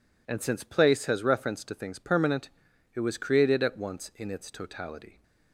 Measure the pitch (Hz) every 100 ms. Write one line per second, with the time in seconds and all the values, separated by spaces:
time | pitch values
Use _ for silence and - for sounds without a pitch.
0 | _ _ - 117 - 110 - - 151 139
1 | - 107 117 131 120 104 - 104 98 92
2 | - 175 151 139 - _ _ _ _ 123
3 | 117 - - 139 139 135 131 107 101 92
4 | - - 107 95 - - 92 - 85 78
5 | - _ _ _ _